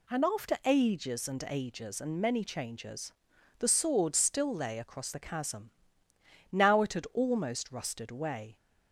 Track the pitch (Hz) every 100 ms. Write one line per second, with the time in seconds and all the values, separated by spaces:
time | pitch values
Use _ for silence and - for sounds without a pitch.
0 | _ 254 320 415 - - 254 277 240 180
1 | 135 120 - 131 - 143 127 - 110 98
2 | 147 165 220 240 196 - 117 117 107 107
3 | - _ _ _ _ _ 240 - 330 254
4 | 165 - - - 285 196 123 113 117 -
5 | - 156 - 165 147 110 113 _ _ _
6 | _ _ _ - _ 185 202 214 208 180
7 | - - 254 240 139 117 - 123 - -
8 | 110 120 156 120 110 - _ _ _